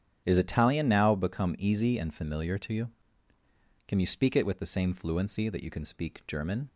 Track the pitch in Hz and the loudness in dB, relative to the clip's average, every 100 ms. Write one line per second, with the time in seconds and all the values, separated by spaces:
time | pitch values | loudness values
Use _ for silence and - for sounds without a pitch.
0 | _ _ - 92 92 - 120 147 147 104 | _ _ 2 2 2 2 4 4 4 4
1 | 107 101 92 - 92 - 101 104 120 120 | 4 4 0 -2 -2 0 0 0 0 0
2 | 82 - 76 76 82 98 - 110 117 _ | -4 -6 -6 -4 -4 -4 -4 -6 -6 _
3 | _ _ _ _ _ _ _ _ - 98 | _ _ _ _ _ _ _ _ -2 0
4 | 90 - 131 135 101 92 - 98 90 90 | 2 2 2 2 0 -2 -2 0 -2 -2
5 | 82 82 98 - 110 90 80 80 76 - | -2 0 -2 -2 -2 -4 -8 -8 -10 -6
6 | 82 - - 76 78 107 143 | -8 -8 -8 -6 -4 -4 -6